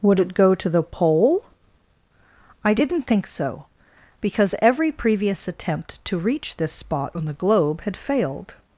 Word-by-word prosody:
Would 200 -2 +5
it 185 0 +1
go 190 0 +6
to 185 - -3
the 170 -1 +2
pole? 175 - +3 1.2
I 210 -1 +4
didn't 290 +4 0
think 215 -5 +1
so, - - -5 0.5
because 205 -2 +1
every 260 +8 +4
previous 210 -8 -1
attempt 165 -3 -6
to 190 - -2
reach 230 - -2
this 160 -1 -3
spot 140 0 -5
on 165 -2 -5
the 150 - -4
globe 165 -2 +1
had 205 -3 -5
failed. 250 - -3
195 Hz, 155 wpm, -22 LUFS, 170-230 Hz, 1.2 s, go